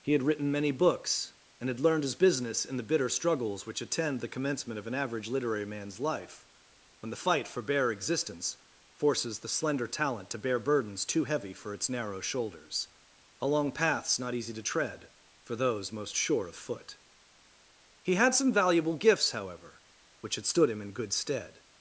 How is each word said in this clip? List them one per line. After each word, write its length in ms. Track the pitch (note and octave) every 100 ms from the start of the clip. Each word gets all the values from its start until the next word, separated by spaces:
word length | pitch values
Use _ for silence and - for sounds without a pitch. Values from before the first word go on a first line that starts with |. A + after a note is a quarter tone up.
He 120 | -
had 100 | D3
written 280 | C3+ D3+ C#3+
many 200 | D3 D3
books, 640 | C3 F3 B2 - - - - _ -
and 100 | B2
had 100 | B2
learned 240 | D#3+ D#3+
his 120 | C#3
business 500 | A2+ F#3 C#3 A#2+ A2+
in 120 | - C3
the 60 |
bitter 240 | A2 D#3 B2+
struggles 600 | - E3+ D3+ A2+ G2 -
which 140 | -
attend 380 | G#2+ - D#3+ B2+
the 80 | A2+
commencement 520 | B2 C3+ C#3 - G#2+
of 80 | G#2
an 80 |
average 340 | B2+ C3+ A2+ G#2+
literary 360 | C3 A#2+ G#2+
man's 340 | G#2 G#2 G2+ G2
life, 480 | D3 B2+ F2+ - - _ - _ _ _
when 100 | A2+
the 60 | A2+
fight 300 | F3+ D#3+ A#2
for 160 | B2+
bare 300 | A2 C#3+ B2
existence 640 | G#2 G#2+ C#3 - E2+ - - _ - _
forces 460 | - D3 C3 A#2+ G#2+
the 80 | -
slender 380 | - D#3 C#3+ A#2
talent 440 | - D3+ A2+ F#2+
to 80 | G#2+
bear 200 | B2+ B2
burdens 460 | A2 D3 G#2+ G2+
too 200 | - D#3+
heavy 280 | B2+ D3+ G2+
for 220 | F#2 G#2+
its 160 | G#2 -
narrow 320 | B2+ G#2+ F#2+
shoulders, 680 | - C3 A2+ E2+ - - - - _ _ _ -
along 320 | C#3 D3 C#3+
paths 460 | C3 D#3+ B2+ - -
not 160 | B2
easy 180 | B2 A2
to 100 | A2
tread 480 | G#2+ D#3+ C3 - - - _ _
for 120 | -
those 360 | A#2 C3 G#2+ F#2+
most 240 | G#2+ G2+
sure 320 | - - C#3 F2+
of 80 |
foot. 420 | - - A#2 - - - _ _ _ _ _ _ _ _ _
He 120 | -
had 200 | F3+ B3+
some 180 | B3 C4+
valuable 420 | G3+ F#3 E3+ D#3+
gifts, 360 | D#3 A3 F#3+ -
however, 500 | A#2 G2 E2+ - - - - - -
which 140 | G#2+
had 100 | -
stood 240 | G#2+ F3 C#3+
him 120 | G#2+
in 100 | G2+
good 220 | G2 G#2+
stead. 480 | - - C3 F2 - - -